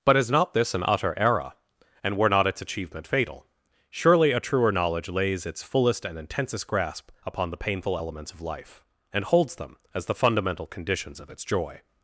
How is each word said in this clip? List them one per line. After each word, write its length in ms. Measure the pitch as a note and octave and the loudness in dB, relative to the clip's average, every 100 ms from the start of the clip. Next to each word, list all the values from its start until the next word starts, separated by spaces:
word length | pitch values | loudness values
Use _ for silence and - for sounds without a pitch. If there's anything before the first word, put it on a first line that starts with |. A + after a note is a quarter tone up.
But 140 | - C3+ | 6 4
is 140 | A2+ | 4
not 220 | C#3+ F3+ | 2 2
this 200 | A2+ A#2 | 2 0
an 100 | F#2 - | 0 0
utter 260 | G2+ F#2+ E2+ | 2 0 2
error, 360 | A2 G#2+ C2 _ _ _ _ _ | 2 2 -4 _ _ _ _ _
and 140 | G2+ G2+ | -4 0
were 120 | G#2+ | 4
not 180 | G2 F#2+ | 4 2
its 140 | - | -2
achievement 460 | G2 - F2 E2 | -10 -8 -8 -10
fatal? 420 | D#2 C3+ A2+ C2+ _ _ _ _ _ | -4 -2 -2 -8 _ _ _ _ _
Surely 420 | - E3 F3 D#3 | 0 4 6 4
a 80 | B2 | 2
truer 300 | - C3+ A2+ | 0 2 4
knowledge 380 | F#2+ F2 E2+ E2 | 2 0 -2 -4
lays 360 | F#2 G2 F#2+ F2 | -2 0 -2 -6
its 160 | - | -10
fullest 420 | - C3+ A#2+ A#2 | -2 2 2 0
and 140 | G2 D#2+ | -6 -10
intensest 480 | D#2 - C3 G#2+ - | -8 -6 -4 -6 -4
grasp 440 | G#2 E2 - - - | -2 -2 -8 -18 -12
upon 260 | - - F2 | -10 -4 -4
the 60 | E2+ | -4
painful 420 | - G2 G2 F2 | -4 -4 -2 -4
elements 360 | E2+ D2+ D#2 | -4 -8 -14
of 80 | E2 | -10
life, 420 | E2 D2 - - _ _ _ | -8 -8 -12 -20 _ _ _
and 120 | G2+ | -6
holds 300 | G2 F3 D3+ | 2 2 2
them 220 | - D2 - _ | -4 -14 -14 _
as 140 | F#2 - | -8 -4
the 80 | |
fundamental 520 | G#2+ B2 G#2+ F#2+ F2 E2 | 0 2 2 0 -4 -8
conditions 540 | - E2 F#2 - C#2+ | -8 -4 -4 -4 -14
of 100 | - | -16
its 140 | - | -16
joy. 360 | - G2 D2+ C2 _ _ | -2 -2 -2 -10 _ _